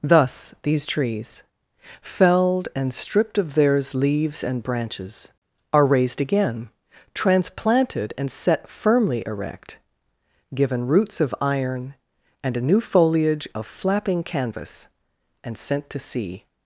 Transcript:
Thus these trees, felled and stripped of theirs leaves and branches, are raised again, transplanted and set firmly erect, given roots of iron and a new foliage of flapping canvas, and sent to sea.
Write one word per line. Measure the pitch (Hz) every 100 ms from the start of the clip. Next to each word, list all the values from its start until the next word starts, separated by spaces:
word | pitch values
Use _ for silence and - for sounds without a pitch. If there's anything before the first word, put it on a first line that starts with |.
Thus | 139 165 127 - - -
these | 147 151
trees, | - - 123 110 110 - _ _ _ _ - -
felled | - - 180 180 185 185 180
and | - 131
stripped | - - 202 220 -
of | 165
theirs | 143 147 143 135
leaves | 131 143 147 156 147
and | - 127
branches, | 113 120 113 - 95 - - _ _ _ _
are | 147
raised | 143 131 127 -
again, | 139 202 175 117 120 _ _ - _
transplanted | - 196 185 180 - 214 254 262 127 107 -
and | 139
set | - - 160 -
firmly | - 214 247 202 120
erect, | 113 101 95 - - - _ _ _ _ _ _ _
given | 135 135 127 123
roots | 165 226 -
of | 139 -
iron | 139 139 131 127 131 - _ _ _ _
and | 135 120
a |
new | 127 208
foliage | - 190 165 160 156 151 -
of | 107 110
flapping | - 190 202 - 175
canvas, | 165 151 123 107 76 - - _ _ _ _ _
and | 123 110
sent | - 143 -
to | 139
sea. | - - 95 92 _ _